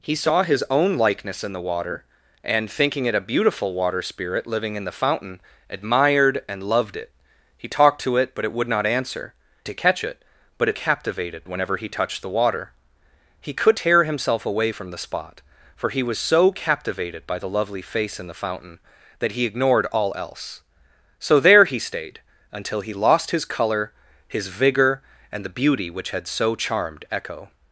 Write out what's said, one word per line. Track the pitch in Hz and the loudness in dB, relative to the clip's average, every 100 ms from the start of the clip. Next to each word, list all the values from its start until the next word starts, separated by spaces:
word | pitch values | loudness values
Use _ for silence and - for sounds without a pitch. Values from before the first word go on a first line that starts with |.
He | - | -4
saw | 151 160 165 | 0 2 2
his | 190 135 - | 2 0 2
own | 135 190 156 | 2 2 4
likeness | 110 101 101 92 | 2 2 -6 -8
in | 104 | -6
the | 95 | -6
water | 90 87 87 82 _ _ _ _ | -4 -2 -4 -8 _ _ _ _
and, | - 113 110 | -2 -2 -2
thinking | - 143 143 | 0 0 0
it | 123 | 0
a | 104 | 0
beautiful | 98 135 220 - 101 | 0 2 2 2 -4
water | 92 90 90 | 0 0 -2
spirit | - - 90 90 - | -6 -8 -4 -4 -2
living | 113 110 | -4 -4
in | 107 | -6
the | 95 | -8
fountain, | - 135 156 95 92 _ _ _ | -2 -2 0 -6 -14 _ _ _
admired | 95 107 123 143 143 139 131 - | -12 0 2 4 4 2 0 -8
and | 98 | -8
loved | 98 117 107 | 0 0 0
it. | 87 55 _ _ _ _ | -10 -14 _ _ _ _
He | _ - | _ -10
talked | - 147 143 | 4 4 4
to | 135 123 | 0 0
it, | 127 | 0
but | - | -2
it | 107 | -4
would | 113 120 | -2 -2
not | 110 104 | 0 0
answer; | 123 127 - - _ _ _ - | 0 -2 -10 -12 _ _ _ -12
to | - | 0
catch | 180 190 | 0 2
it, | 82 - _ _ _ _ | -6 -10 _ _ _ _
but | 117 | -2
it | |
captivated | - - 147 - 95 87 82 90 | 0 -2 -2 -2 -4 -6 -8 -8
whenever | 92 95 95 | -4 -2 -4
he | 107 | -4
touched | - 95 - | -2 -2 -2
the | 98 | -4
water. | 101 120 85 95 _ _ _ _ _ _ _ | 0 0 0 -10 _ _ _ _ _ _ _
He | - | -10
could | 143 220 | 2 4
tear | 220 170 175 | 4 4 4
himself | 156 151 - 113 | 4 -2 0 0
away | 113 101 113 | 0 0 0
from | 107 95 | -2 -10
the | 87 | -10
spot, | - 85 80 - _ _ - - | -6 -8 -8 -20 _ _ -20 -6
for | 117 | -4
he | 131 | -2
was | 120 110 | -2 -4
so | - 160 185 | 2 4 4
captivated | 185 - 147 - 95 87 82 - | 2 -2 -2 -2 -4 -6 -6 -6
by | 90 | -6
the | 95 | -2
lovely | 104 101 98 | -2 -2 -6
face | - 113 107 - | -4 -4 -4 -6
in | 90 | -12
the | 85 | -8
fountain | 95 90 87 85 _ _ - _ | -6 -6 -12 -20 _ _ -20 _
that | 117 | -4
he | 107 117 | 0 -2
ignored | 110 135 120 92 | 2 4 4 4
all | 113 101 92 | 0 0 -2
else. | 87 - - - _ _ _ _ _ _ | -8 -10 -16 -16 _ _ _ _ _ _
So | - 147 | 2 6
there | 156 208 190 | 8 8 8
he | 123 | 2
stayed | - 85 80 - _ _ _ | -6 -8 -10 -16 _ _ _
until | 104 101 107 | -12 -6 -6
he | 101 | -4
lost | 98 110 156 - | 2 4 4 2
his | 165 | -4
color, | - - 113 107 107 _ _ _ _ | -4 -2 0 0 -2 _ _ _ _
his | 113 95 | -6 -6
vigor, | 92 139 131 131 135 _ - - | 2 2 6 2 2 _ -20 -12
and | 107 | -8
the | 95 | -8
beauty | 104 143 135 87 | 0 2 2 -2
which | 87 - | -6 -4
had | 92 85 | -6 -6
so | - 113 | 0 0
charmed | 113 - 110 85 76 - | 0 -2 -2 -2 -8 -8
Echo. | 101 - 80 95 _ _ | -8 -6 -12 -14 _ _